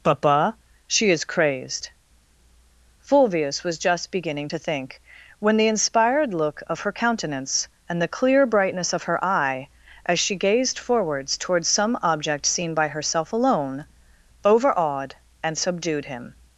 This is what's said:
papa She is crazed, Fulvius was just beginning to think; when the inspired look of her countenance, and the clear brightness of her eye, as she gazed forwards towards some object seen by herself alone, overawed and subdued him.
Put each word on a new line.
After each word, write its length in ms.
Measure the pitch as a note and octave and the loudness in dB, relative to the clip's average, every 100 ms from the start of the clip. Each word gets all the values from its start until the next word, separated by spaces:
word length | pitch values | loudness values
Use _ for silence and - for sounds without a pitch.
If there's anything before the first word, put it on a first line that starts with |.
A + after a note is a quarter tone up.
papa 540 | F3 C#3 D3+ C#3+ F3+ - _ _ _ | 2 2 4 4 2 -2 _ _ _
She 240 | - G#3+ | 0 2
is 140 | D#3+ | 2
crazed, 640 | - - D3+ C3 C3+ - - _ _ _ _ _ _ _ _ _ _ _ | 0 0 0 0 -8 -10 -10 _ _ _ _ _ _ _ _ _ _ _
Fulvius 640 | - C#4+ B3 F3 C#3 - | 2 4 4 2 -2 -4
was 140 | F3+ D#3+ | -6 -2
just 320 | F#3+ F3 - | -2 -2 -2
beginning 400 | F#3+ E3 D3 D3 | -6 -4 -6 -6
to 100 | E3 | -6
think; 440 | - D3 C3 - _ - - - | -4 -6 -8 -16 _ -20 -20 -2
when 160 | G#3 A3 | 2 4
the 100 | A3 | 2
inspired 640 | G#3+ - - A3+ C#4 D4 | 2 0 2 2 2 0
look 300 | F3 D3+ - - | 0 -2 -4 -8
of 100 | E3 | -6
her 140 | G#3 | -6
countenance, 760 | - A#3 A3+ D#3 C3+ C3+ - - _ - | -2 0 0 -4 -6 -4 -6 -6 _ -6
and 120 | E3+ | -2
the 60 | E3+ | -2
clear 400 | - B3+ C4+ C4+ | 0 4 4 4
brightness 460 | A3 F#3+ F3+ F3 | 2 2 -2 -4
of 100 | F3 | -4
her 180 | - E3+ | -2 -2
eye, 420 | F3+ F#3+ C#3 C3 C#3 _ - - | 0 0 0 -2 -10 _ -20 -10
as 120 | - F3 | -2 0
she 160 | - F#3 | 0 0
gazed 420 | G3 A3+ B3+ - | 2 2 0 -4
forwards 580 | - A#3+ E3+ C#3 C3+ - | -2 0 0 -4 -4 -8
towards 300 | - F3 E3 | 0 0 2
some 320 | - G#3 A#3+ | 0 0 0
object 440 | F3 D#3 D#3 D3 | 0 0 -2 -2
seen 300 | - - E3+ | -2 -2 -2
by 120 | D#3+ D3+ | 0 0
herself 460 | D3+ D3 E3 D#3+ | -2 -2 -2 -2
alone, 540 | A3+ C4 F#3+ C#3 C3+ - _ _ _ _ _ | 0 2 2 0 -6 -12 _ _ _ _ _
overawed 720 | G3+ A3+ C4+ - D#3+ C#3 C3+ - _ _ | 4 6 4 2 0 -2 -6 -12 _ _
and 160 | D#3+ D#3 | -6 -2
subdued 460 | F#3+ F3 E3+ D3+ | -4 -2 -2 -4
him. 300 | C#3+ B2 B2 - - | -4 -12 -12 -18 -20